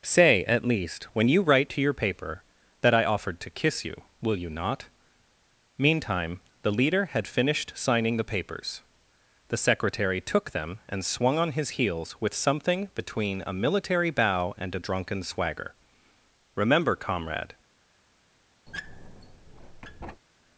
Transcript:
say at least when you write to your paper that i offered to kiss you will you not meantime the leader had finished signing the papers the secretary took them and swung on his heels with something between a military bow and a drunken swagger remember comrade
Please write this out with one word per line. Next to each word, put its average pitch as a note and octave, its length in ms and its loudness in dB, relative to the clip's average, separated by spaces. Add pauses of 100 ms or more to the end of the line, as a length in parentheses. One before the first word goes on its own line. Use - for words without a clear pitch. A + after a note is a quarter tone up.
say C#3+ 420 6
at A#2 200 2
least G#2 380 -2 (100)
when A2+ 160 4
you F#3 140 4
write C#3 260 4
to - 120 -4
your C#3+ 120 0
paper F2+ 500 -4 (380)
that A#2+ 120 8
i A2+ 120 4
offered G2 360 -2
to - 100 -10
kiss - 340 -2
you - 80 -8 (280)
will A2 160 0
you F2 120 -6
not E2+ 380 -4 (880)
meantime G2+ 640 0 (220)
the G#2 80 2
leader D3+ 360 2
had G#2+ 200 -2
finished - 500 -2
signing A#2 380 2
the A2+ 160 -2
papers - 520 -6 (680)
the A2+ 80 -2
secretary G2 640 0
took - 300 -2
them E2+ 360 -6
and F#2+ 180 -6
swung B2+ 320 0
on E3 140 0
his C#3+ 200 -4
heels E2+ 500 -2
with G#2+ 120 0
something F3+ 640 0
between G2 500 -4
a F2 80 -4
military E3+ 580 0
bow F#2+ 460 2
and F#2 160 -6
a F#2 60 -4
drunken F#2 460 -4
swagger - 500 -4 (840)
remember B2 400 4
comrade D#2+ 600 -6 (3000)